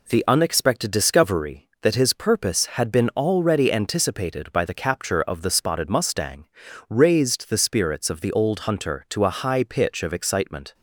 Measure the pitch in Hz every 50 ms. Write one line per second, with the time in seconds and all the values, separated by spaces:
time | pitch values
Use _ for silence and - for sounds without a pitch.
0 | _ - - 113 - - 120 156 170 170 - - - 135 120 _ - 104 95 107
1 | - - - 170 165 - 95 82 76 73 69 71 _ _ _ _ - 107 101 123
2 | 131 120 - - - 208 233 - - 95 85 - - - - - 120 113 110 123
3 | 120 113 _ - 139 170 190 180 170 170 160 147 135 107 - 110 104 - - -
4 | - - - - 95 82 - 76 - - - 87 87 82 92 - - 131 131 _
5 | - - 98 82 - - 90 85 82 92 - - _ 92 82 80 78 78 104 147
6 | 175 - - - 78 67 67 71 76 _ _ - - - - - - _ 107 113
7 | 147 175 170 160 139 123 - - - - 113 104 - - - 113 92 78 76 73
8 | - - 87 80 - 101 - 104 110 110 107 101 - - 104 95 - 85 73 67
9 | - _ - 104 104 95 87 - - 131 131 131 120 _ - - - - - -
10 | 92 82 87 85 - - - 98 95 - - 73 69 - _ _